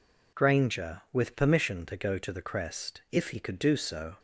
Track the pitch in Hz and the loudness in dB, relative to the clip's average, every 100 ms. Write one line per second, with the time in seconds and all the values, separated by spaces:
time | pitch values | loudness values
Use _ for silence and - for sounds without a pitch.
0 | _ _ _ - 139 139 127 - 82 80 | _ _ _ 2 4 6 4 0 -6 -8
1 | _ 127 117 - 143 160 - 92 85 101 | _ 0 0 2 4 4 2 -4 -6 -4
2 | 101 95 - 90 - 104 82 - - - | -2 -2 -4 -8 -6 -4 -4 -6 -12 -14
3 | _ - - 117 - 92 143 143 - 80 | _ -2 -2 -8 -8 0 2 2 -2 -8
4 | 80 95 | -10 -10